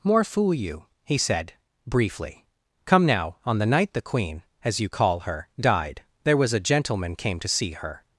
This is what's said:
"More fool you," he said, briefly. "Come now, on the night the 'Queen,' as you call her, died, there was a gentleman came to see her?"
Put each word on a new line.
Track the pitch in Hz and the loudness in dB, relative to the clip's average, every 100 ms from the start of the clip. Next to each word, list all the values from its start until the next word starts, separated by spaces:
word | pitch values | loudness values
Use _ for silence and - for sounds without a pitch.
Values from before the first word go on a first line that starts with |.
"More | 196 220 | 4 2
fool | 208 - 202 | 2 0 0
you," | 160 92 78 - _ | 0 -4 -8 -14 _
he | - 143 | -2 -2
said, | - 90 82 _ _ _ - | 0 -2 -2 _ _ _ -2
briefly. | 123 107 - 76 - _ _ _ _ - | 0 0 -2 -12 -12 _ _ _ _ 2
"Come | 185 170 | 4 6
now, | 104 82 - | 2 -2 -6
on | - 110 | -2 0
the | 104 | 2
night | 143 202 | 2 0
the | 123 | -4
'Queen,' | - 131 87 78 _ _ | -4 -4 -2 -8 _ _
as | 120 107 | -4 -2
you | 104 | -4
call | - 104 87 | 2 2 2
her, | 92 78 - - | -4 -8 -10 -2
died, | 123 95 76 - _ _ | 2 2 -2 -10 _ _
there | 151 147 | 0 2
was | 127 | 2
a | 113 | 0
gentleman | 90 147 139 104 87 85 | 2 0 0 -4 -4 -4
came | 113 85 | -4 -4
to | - | -4
see | - 92 | -2 -4
her?" | 78 80 76 _ | -6 -10 -12 _